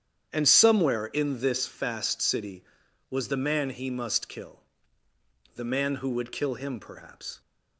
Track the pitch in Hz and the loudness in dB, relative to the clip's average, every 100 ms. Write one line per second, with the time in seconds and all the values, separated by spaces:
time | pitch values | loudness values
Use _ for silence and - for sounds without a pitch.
0 | _ _ _ 151 147 - 226 214 156 113 | _ _ _ 0 4 8 8 8 4 2
1 | 110 147 147 127 131 123 - - 127 113 | 0 -2 -2 2 0 0 -4 -4 -4 -2
2 | - - - 123 104 92 _ _ _ _ | -4 -2 -2 -2 -4 -10 _ _ _ _
3 | _ 131 104 131 139 151 139 127 131 123 | _ -4 -2 -2 0 0 -2 -4 -6 -4
4 | 120 - - - 87 - _ _ _ _ | -2 -4 -6 -12 -12 -16 _ _ _ _
5 | _ _ _ _ _ - 120 131 139 135 | _ _ _ _ _ -8 -2 0 0 -2
6 | 135 120 120 - 143 113 139 117 - 90 | -2 -2 -4 -2 -2 -2 -6 -6 -10 -16
7 | 80 - - - _ _ _ | -16 -14 -14 -14 _ _ _